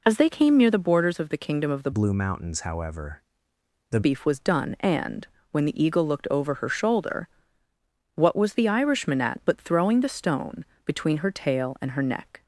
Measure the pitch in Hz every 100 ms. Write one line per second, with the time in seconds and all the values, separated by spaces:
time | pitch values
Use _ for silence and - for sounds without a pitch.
0 | 226 214 320 - 294 285 233 208 175 170
1 | 170 175 156 151 - 147 147 139 139 107
2 | 104 98 98 92 85 78 87 82 80 80
3 | 73 73 _ _ _ _ _ _ _ 113
4 | 139 135 151 139 - 160 127 - 196 151
5 | - 53 - _ _ 151 147 - 156 170
6 | 156 143 - 143 143 139 - - 214 226
7 | - - - _ _ _ _ _ _ _
8 | _ - 160 - 208 - 220 220 285 277
9 | - 135 120 - - - - 170 190 240
10 | 262 - 180 135 - - - _ - -
11 | 160 151 190 - 147 131 127 131 131 135
12 | 135 - - -